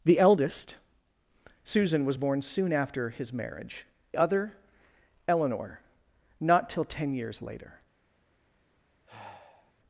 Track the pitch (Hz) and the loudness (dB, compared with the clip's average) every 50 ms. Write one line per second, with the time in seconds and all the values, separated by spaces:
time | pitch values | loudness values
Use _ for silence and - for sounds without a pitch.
0 | _ 160 175 151 185 185 208 170 135 156 - - - - - - _ _ _ _ | _ 6 6 8 8 8 8 6 4 -2 -2 -10 -12 -14 -18 -20 _ _ _ _
1 | _ _ _ _ _ _ _ _ _ - _ _ _ - - 214 208 175 160 151 | _ _ _ _ _ _ _ _ _ -20 _ _ _ -2 0 2 2 4 2 2
2 | 139 135 139 135 143 139 139 139 135 - - 196 190 180 160 143 139 135 - 135 | 2 0 -2 0 0 0 0 -2 -4 -4 -4 -2 -2 0 0 0 -2 -2 -4 -6
3 | 120 117 113 - 131 117 123 120 113 - - - - - - - - _ _ _ | -6 -6 -6 -8 -10 -8 -6 -8 -8 -8 -10 -12 -14 -14 -16 -18 -20 _ _ _
4 | _ _ - - 165 165 196 196 202 214 - - _ _ _ _ _ _ _ _ | _ _ 0 0 2 2 2 -2 -2 -4 -12 -20 _ _ _ _ _ _ _ _
5 | _ _ _ _ _ - 175 165 156 135 113 101 101 98 87 - _ _ _ _ | _ _ _ _ _ 0 2 2 2 0 0 -4 -6 -10 -12 -18 _ _ _ _
6 | _ _ _ _ _ _ _ _ 160 160 170 175 - - - 170 151 - - - | _ _ _ _ _ _ _ _ 4 4 4 4 4 -2 -4 -4 -4 -4 -6 -6
7 | 151 143 135 127 117 113 107 - 117 113 110 113 - - - - _ _ _ _ | -4 -4 -4 -4 -6 -8 -8 -10 -12 -12 -12 -14 -16 -18 -20 -20 _ _ _ _
8 | _ _ _ _ _ _ _ _ _ _ _ _ _ _ _ _ _ _ _ _ | _ _ _ _ _ _ _ _ _ _ _ _ _ _ _ _ _ _ _ _
9 | _ _ 113 113 110 104 - - - - _ _ _ _ _ _ _ | _ _ -20 -20 -18 -18 -20 -20 -20 -20 _ _ _ _ _ _ _